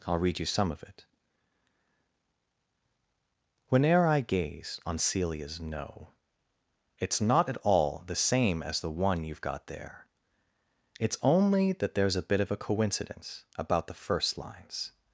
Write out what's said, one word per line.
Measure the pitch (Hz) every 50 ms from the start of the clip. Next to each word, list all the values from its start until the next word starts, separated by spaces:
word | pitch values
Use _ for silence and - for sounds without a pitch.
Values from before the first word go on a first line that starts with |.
| -
I'll | - 87
read | 85 90 90 85 -
you | 82
some | - - - 104 87
of | 76 - -
it: | - - - - _ _ _ _ _ _ _ _ _ _ _ _ _ _ _ _ _ _ _ _ _ _ _ _ _ _ _ _ _ _ _ _ _ _ _ _ _ _ _ _ _ _ _ _ _ _ _ _ _ _ _ _ _
"Whene'er | 127 127 139 156 170 180 175
I | 160 151 147
gaze | 117 - 98 92 82 76 80 80 - - - - -
on | 87 82
Celia's | 78 - - - 98 90 85 80 76 73 73 80 82
"No, | 82 80 78 76 71 - - - - - _ _ _ _ _ _ _ _ _ _ _ _ _ _ _ _ _ _
it's | 95 - - -
not | 107 107 131 156 180 -
at | 120 -
all | - 104 98 87 76 71 73 - -
the | - 90
same | - - - 127 131 123 101 85 82
as | 73 76 78 -
the | - 82
one | 78 82 92 98 92 82 78
you've | 78 76 -
got | - 71 69 73 _ -
there. | 76 - - - - - - _ _ _ _ _ _ _ _ _ _ _ _ _ _ _ _ _ _ -
It's | 113 107 - -
only | - 131 156 185 202 202 196 196 190 190
that | 185 - - 98 _
there's | - 98 98 90
a | 92
bit | 85 - 101 95
of | 101 -
a | 104 -
coincidence | - - 104 104 110 104 - - - - - - - - - - _ _ _
about | - 85 - 92 85 - -
the | 80
first | - - - 98 80 - - -
lines. | - - - - - - - - - - - _ _ _ _